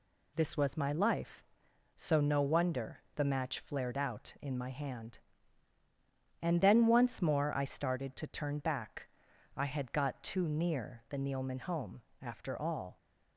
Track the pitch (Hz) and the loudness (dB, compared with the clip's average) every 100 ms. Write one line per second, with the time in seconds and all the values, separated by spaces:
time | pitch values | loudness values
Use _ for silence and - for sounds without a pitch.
0 | _ _ _ - 160 - 143 - 143 151 | _ _ _ 0 0 2 0 2 -2 2
1 | 214 151 - - - _ _ _ _ _ | 2 0 -4 -14 -20 _ _ _ _ _
2 | - 156 147 147 139 160 175 135 113 143 | 2 4 4 2 4 2 2 0 -4 -10
3 | _ - 143 135 127 - - 143 127 123 | _ -2 0 0 -2 -6 -4 -4 -2 -2
4 | 139 107 - - 139 127 123 131 143 120 | -2 -4 -8 -8 -6 -4 -4 -4 -6 -6
5 | 113 - _ _ _ _ _ _ _ _ | -8 -14 _ _ _ _ _ _ _ _
6 | _ _ _ _ 170 170 190 226 226 233 | _ _ _ _ 2 4 6 6 6 6
7 | 247 - 165 143 147 - 139 - 135 127 | 4 2 2 2 0 0 -4 -4 -2 -2
8 | 135 - 151 - 147 147 165 135 107 - | -4 -6 -8 -6 -4 -2 -2 -2 -6 -14
9 | - _ _ _ _ - 139 147 131 147 | -18 _ _ _ _ -4 -2 -2 -2 0
10 | 135 - - 190 170 151 175 147 107 117 | 0 -2 -4 0 0 2 2 0 -2 -10
11 | _ 139 139 135 131 131 - 165 104 120 | _ -4 -2 -2 -2 -4 -4 -4 -4 -10
12 | _ _ 135 117 - - 160 147 92 - | _ _ -10 -8 -6 -2 -2 -2 -6 -12
13 | _ _ _ | _ _ _